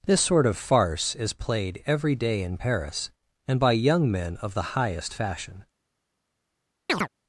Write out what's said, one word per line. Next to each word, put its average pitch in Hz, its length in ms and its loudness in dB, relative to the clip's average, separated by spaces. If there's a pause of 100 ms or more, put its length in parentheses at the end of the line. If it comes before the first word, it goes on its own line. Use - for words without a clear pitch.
This 190 160 4
sort 160 260 4
of 104 100 2
farce 92 560 2
is 113 180 -4
played 98 540 -4
every 147 300 0
day 117 260 0
in 90 160 -4
Paris, 90 560 -4 (360)
and 131 120 0
by 127 140 4
young 135 380 4
men 87 320 -2
of 104 100 -6
the 98 240 -4
highest 101 380 -4
fashion. 95 500 -8 (1700)